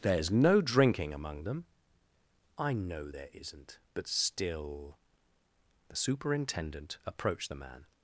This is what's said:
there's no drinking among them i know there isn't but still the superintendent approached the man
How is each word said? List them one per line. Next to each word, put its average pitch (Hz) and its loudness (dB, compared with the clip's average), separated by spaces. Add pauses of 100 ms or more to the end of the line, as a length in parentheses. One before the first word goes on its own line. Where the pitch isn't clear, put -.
there's 87 2
no 160 8
drinking 120 4
among 73 -8
them 143 -6 (920)
i 147 -2
know 85 -4
there 69 -12
isn't - -16 (160)
but - -4
still 73 -4 (920)
the - -10
superintendent 131 -2
approached - -2
the 76 -8
man 65 -14 (160)